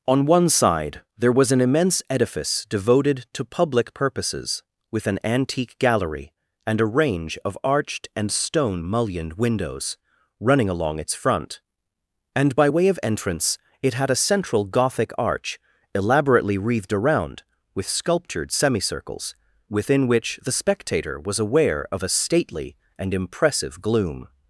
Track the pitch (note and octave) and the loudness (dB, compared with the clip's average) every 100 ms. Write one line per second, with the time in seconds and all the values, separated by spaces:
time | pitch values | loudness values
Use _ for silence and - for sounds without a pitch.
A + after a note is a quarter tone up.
0 | - C3+ C#3+ F3 F3 - G#2+ D#2+ D2+ - | 4 2 6 6 6 4 4 2 -4 -10
1 | _ - A#2+ B2 B2+ C3 B2+ D3 F#3 F3 | _ 0 2 4 4 4 4 4 2 0
2 | - C3+ A2+ - D2 - - G#2 G2+ C3 | -2 0 0 -2 -4 -4 -4 -2 4 4
3 | C#3 C3+ - - C3 - E3+ A#2+ - - | 4 -2 -6 -10 -8 -2 2 2 0 -4
4 | C3+ - - C#2+ A#1+ - _ _ _ A2 | -4 -2 -6 -6 -8 -8 _ _ _ -4
5 | G#2+ G2 - B2 C3 - A#2+ - B2 A2 | -2 -2 0 0 -2 -4 -6 0 2 2
6 | E2+ D2+ C#2 _ _ _ - A2 A2 B2 | 0 -6 -12 _ _ _ -2 0 2 2
7 | D#3 F2 D#2+ - G2+ F#2+ C3 C#3+ - - | 0 0 -6 -6 -8 -4 -2 0 -2 -10
8 | - - G#2 - - D#3+ B2+ F2+ E2 A2+ | -8 -4 -2 -2 -2 0 0 -2 -2 -2
9 | A2+ F2 D#2+ E2+ A#2+ A2 D#2 C2+ - - | -2 -4 -8 -2 0 0 -4 -6 -8 -10
10 | _ _ _ _ G#2 C#3+ G2+ F2 D#2 D#2 | _ _ _ _ 2 4 2 0 -2 -2
11 | D2+ - C3+ G2 B1+ - _ _ _ _ | -6 -2 0 0 -4 -16 _ _ _ _
12 | _ _ _ C3 C#3+ B2+ D3 D#3 F#3+ F3+ | _ _ _ 0 0 4 2 4 2 2
13 | A2+ G#2+ - E2 - - _ _ C3 A#2+ | -2 -2 -2 -4 -4 -6 _ _ -2 0
14 | C3+ B2+ - G3+ - A2 G2+ B2 B2+ - | 0 0 2 0 2 -2 0 0 0 0
15 | A2+ - A2 D2+ - - _ _ _ G2 | -4 -2 -2 -2 -6 -12 _ _ _ -2
16 | G2+ C#3 C#3 A#2+ G2+ G2+ G#2+ A#2 - G2+ | 2 2 6 4 4 -2 0 -2 -2 -2
17 | B2+ C#3+ D2+ A1+ _ _ _ - - - | 0 0 -2 -10 _ _ _ -8 -6 -6
18 | - E3+ - F2+ C#2+ - C#3+ A2 - C#2 | -2 -2 -2 -8 -4 0 0 0 -2 -6
19 | - G1+ - - _ _ _ G#2 G#2 C#3 | -8 -10 -12 -14 _ _ _ -4 2 2
20 | B2+ A#2 - - - - - G3+ - F#2 | 4 2 0 -8 -6 -2 -2 -2 -2 -4
21 | D2 C#2 E2+ G2+ G#2+ D3 C3 D2+ - F#2+ | -4 -8 -6 -2 2 2 2 0 -4 -4
22 | F2+ - - E3+ - E2 C2 - _ - | -2 -2 0 0 0 -8 -10 -14 _ -8
23 | F#2+ F#2+ F#2 - D#3 - D2 D#2+ G#2+ A#2 | -4 -2 -4 0 0 0 -6 -6 0 0
24 | F2+ C2 - _ | 0 -4 -14 _